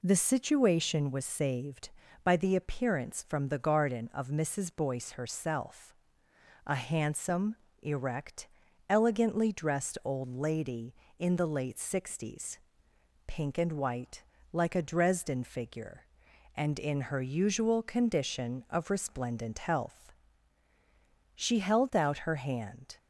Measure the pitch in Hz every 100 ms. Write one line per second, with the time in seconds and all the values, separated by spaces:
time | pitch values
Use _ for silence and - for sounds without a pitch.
0 | 185 196 - 262 - 294 233 170 - 156
1 | 143 135 - - 143 123 143 135 - -
2 | - - 185 175 190 185 - - 247 165
3 | 120 - - 147 139 143 156 151 147 120
4 | 113 139 131 147 156 - 185 - 143 123
5 | - - 120 - 165 151 - - - -
6 | _ _ _ _ - - - 139 120 160
7 | 147 151 - 175 208 226 _ _ 156 147
8 | 131 123 - - - _ _ _ - 208
9 | 233 208 226 220 220 196 156 139 - -
10 | - 135 127 123 156 160 135 117 117 -
11 | - - 175 180 170 147 127 - - 190
12 | - - 113 - - - _ _ _ _
13 | _ _ - - 147 151 170 151 135 123
14 | 127 - _ _ - 165 170 185 147 165
15 | 175 185 - 127 120 - 117 117 107 -
16 | _ _ - - - - 151 143 147 143
17 | 131 139 127 151 202 196 226 226 226 240
18 | 240 165 131 - 120 127 - 170 160 196
19 | - - 123 117 113 110 - 156 - -
20 | - _ _ _ _ _ _ _ _ _
21 | _ _ _ - - 233 185 220 262 185
22 | 147 147 - 156 135 123 107 117 139 -